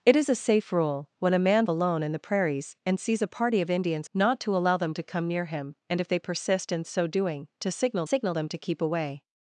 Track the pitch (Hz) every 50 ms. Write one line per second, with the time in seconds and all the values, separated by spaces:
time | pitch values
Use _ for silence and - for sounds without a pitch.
0 | _ 240 254 302 294 - 240 - - - 214 214 - - 185 175 160 151 143 139
1 | 147 _ _ _ 185 180 185 180 185 190 202 220 226 196 165 165 175 180 170 160
2 | 156 151 156 - - - 208 202 185 156 143 139 143 - - _ _ 185 190 185
3 | - - 226 214 214 185 - - 233 240 226 196 175 170 180 180 180 170 160 151
4 | 151 - - 190 196 226 262 - - 220 196 185 180 180 185 170 175 160 156 -
5 | 156 - - 175 170 170 170 175 175 151 160 147 139 139 151 _ _ _ 180 175
6 | 175 _ 180 175 - - 175 - - - 190 190 - - 185 165 165 - - 185
7 | 170 165 - 190 196 180 156 143 143 _ _ _ - 190 - - 254 254 - 185
8 | 160 - - 175 - 185 170 160 156 151 - 160 - - 165 - 170 156 165 170
9 | 156 143 139 139 _ _ _ _